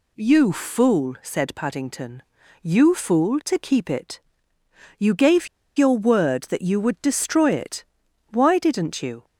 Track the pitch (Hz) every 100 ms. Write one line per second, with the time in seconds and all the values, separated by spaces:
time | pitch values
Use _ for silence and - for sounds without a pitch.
0 | _ - 220 311 247 - - - 262 185
1 | 131 131 - 170 135 - 147 135 131 -
2 | 123 127 _ _ _ _ 165 185 311 359
3 | - 165 170 285 - 370 - 254 - 131
4 | - - _ _ _ _ _ _ - _
5 | 208 185 277 349 - _ _ - 277 240
6 | 220 220 156 127 - - 180 202 220 -
7 | 277 - - 320 302 147 - - _ _
8 | _ _ _ 226 285 359 330 247 160 -
9 | 131 117 _